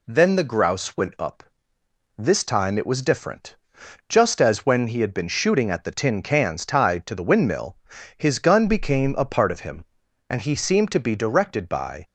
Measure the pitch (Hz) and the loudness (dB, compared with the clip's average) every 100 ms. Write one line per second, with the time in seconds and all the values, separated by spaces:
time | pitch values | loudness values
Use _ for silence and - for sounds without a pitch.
0 | - 117 180 190 139 110 90 95 - - | 0 4 4 4 0 2 2 2 -6 -4
1 | 92 - 80 _ - _ _ _ _ _ | -4 -2 -8 _ -20 _ _ _ _ _
2 | _ - 117 202 - 107 95 101 - 131 | _ -4 0 0 0 0 0 -2 -2 -2
3 | 131 135 - - - _ _ _ - - | 0 -2 -4 -12 -18 _ _ _ -20 -20
4 | _ 220 233 - 120 104 - 123 120 120 | _ 2 4 4 2 4 2 0 0 -2
5 | 107 95 85 - 214 185 110 87 - - | -2 -2 -6 -2 0 2 0 -2 -6 -2
6 | 139 104 - 147 104 82 - 143 107 90 | -2 -2 -2 0 0 -4 -4 0 2 0
7 | - 95 90 214 131 67 60 - _ - | -6 -8 0 2 2 -2 -8 -14 _ -20
8 | - _ 151 127 165 208 214 214 - 135 | -20 _ -2 0 4 4 4 0 0 0
9 | 135 - 135 - 101 85 - 73 - _ | 0 -2 -2 0 0 -2 -10 -12 -18 _
10 | _ _ _ 127 127 143 - 190 214 175 | _ _ _ -6 -4 -4 0 2 2 0
11 | 123 104 110 160 196 110 90 69 67 69 | -2 -2 2 2 2 -4 -4 -6 -6 -12
12 | - | -16